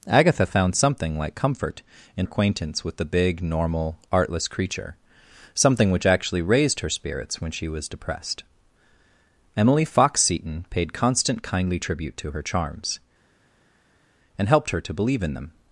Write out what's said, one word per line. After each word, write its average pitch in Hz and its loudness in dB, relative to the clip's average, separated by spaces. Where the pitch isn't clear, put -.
Agatha 147 4
found 92 2
something 82 0
like 76 -4
comfort - -4
in 92 0
acquaintance 98 -2
with 82 -6
the 82 -2
big, 90 2
normal, 82 -2
artless 87 0
creature - -6
something 113 4
which 90 2
actually 92 4
raised 123 2
her 87 -4
spirits - -8
when 90 -6
she - -8
was 78 -8
depressed. - -8
Emily 131 4
Fox - 2
Seton 82 -2
paid 87 -2
constant 123 0
kindly 92 0
tribute 78 -6
to 76 -8
her 76 -6
charms, - -4
and 101 0
helped 151 4
her 85 -2
to - -8
believe 110 0
in 76 -2
them. 67 -10